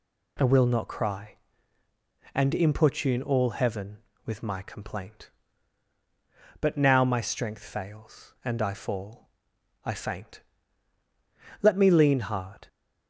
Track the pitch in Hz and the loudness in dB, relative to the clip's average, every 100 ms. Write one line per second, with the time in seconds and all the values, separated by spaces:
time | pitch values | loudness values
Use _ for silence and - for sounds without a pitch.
0 | _ _ _ - 127 135 123 120 - - | _ _ _ 0 4 6 4 2 -2 -4
1 | 110 98 104 _ _ _ _ _ _ _ | -4 -4 -12 _ _ _ _ _ _ _
2 | _ _ - - 139 - 160 147 147 - | _ _ -8 0 0 2 2 4 2 2
3 | 135 123 135 135 127 - 123 110 98 104 | -2 -2 0 0 0 0 -2 -2 -10 -14
4 | _ _ - 107 110 95 - - 98 104 | _ _ -8 -6 -6 -8 -10 -14 -10 -10
5 | 92 _ - _ _ _ _ _ _ _ | -10 _ -20 _ _ _ _ _ _ _
6 | _ _ _ _ - - 151 - 139 131 | _ _ _ _ -20 -6 -4 2 4 4
7 | 127 120 - - 113 110 - - 98 107 | 4 0 -4 -6 -6 -8 -10 -10 -10 -14
8 | 107 - - _ 127 117 104 98 - 98 | -20 -20 -20 _ -6 -2 -4 -4 -6 -6
9 | 101 - _ _ _ _ _ _ - 104 | -8 -16 _ _ _ _ _ _ -8 -6
10 | - 95 110 - _ _ _ _ _ _ | -8 -8 -12 -20 _ _ _ _ _ _
11 | _ _ _ _ - - 208 190 196 170 | _ _ _ _ -20 2 2 6 4 6
12 | 147 135 98 101 95 101 - _ _ _ | 6 2 -2 -6 -6 -16 -20 _ _ _